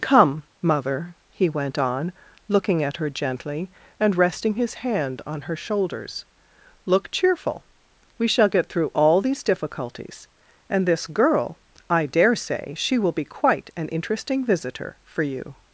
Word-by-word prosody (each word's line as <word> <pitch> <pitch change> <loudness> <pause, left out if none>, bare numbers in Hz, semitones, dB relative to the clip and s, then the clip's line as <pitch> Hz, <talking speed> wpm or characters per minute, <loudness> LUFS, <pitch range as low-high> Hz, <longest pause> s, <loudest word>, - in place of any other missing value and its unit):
Come, 155 - +6 0.2
mother," 155 +1 0
he 185 - +1
went 145 -4 -4
on, 135 +5 -1 0.4
looking 195 -5 +2
at 145 +3 -3
her 155 -3 -2
gently, 145 +5 -5 0.3
and 210 -2 +3
resting 180 +4 +2
his 240 0 -2
hand 155 - -2
on 150 0 -7
her 165 - -5
shoulders, 195 +2 -4 0.6
"look 190 +1 +2
cheerful. 370 -2 +1 0.5
We 230 -1 +1
shall 220 -3 +5
get 185 -4 +2
through 165 -2 -1
all 155 +5 +5
these 270 +3 -1
difficulties. 150 -9 -4 0.4
And 190 -1 +1
this 165 -2 +2
girl 255 - +2 0.3
I 165 -2 +3
dare 170 - +5
say 145 -8 -5
she 255 +10 +1
will 185 -7 +2
be 155 - -3
quite 265 - +1
an 160 -2 -5
interesting 220 - -2
visitor 175 - -2
for 165 - -3
you. 140 -1 -6
170 Hz, 155 wpm, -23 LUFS, 150-210 Hz, 0.6 s, Come